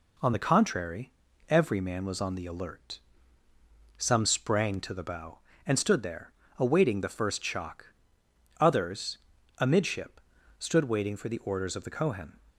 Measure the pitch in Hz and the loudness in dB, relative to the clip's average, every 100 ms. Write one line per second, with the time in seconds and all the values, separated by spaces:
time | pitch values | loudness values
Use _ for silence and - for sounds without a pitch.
0 | _ _ 131 123 - 175 214 - 85 92 | _ _ 0 0 4 4 4 0 -6 -8
1 | 127 _ _ _ - 160 156 101 92 90 | -12 _ _ _ 2 2 4 -2 -2 -4
2 | 95 90 95 92 87 87 90 - _ - | -4 -2 -4 -4 -6 -6 -8 -10 _ -18
3 | _ _ _ _ _ _ _ - - - | _ _ _ _ _ _ _ -20 -20 -6
4 | - 117 110 - - 107 110 98 - 92 | 2 2 4 0 2 0 2 -2 -6 -8
5 | 87 85 80 - _ - - 135 - 175 | -8 -8 -12 -18 _ -12 -2 0 2 2
6 | 92 82 - _ _ - 123 165 175 101 | 0 -8 -14 _ _ -2 2 4 4 4
7 | - - 107 - - 98 80 - - _ | 0 0 -2 -2 -6 -6 -8 -14 -20 _
8 | _ _ _ _ _ - 160 131 87 98 | _ _ _ _ _ 2 4 4 -2 -6
9 | - - - _ _ - 127 170 160 - | -10 -10 -20 _ _ -2 2 2 2 -6
10 | - - _ _ - _ - 165 139 107 | -10 -16 _ _ -20 _ 2 2 2 0
11 | 104 104 113 117 - 95 92 95 - - | 0 -4 -6 -6 -2 -2 -2 -6 -10 -4
12 | 156 95 76 - _ | -4 -4 -12 -18 _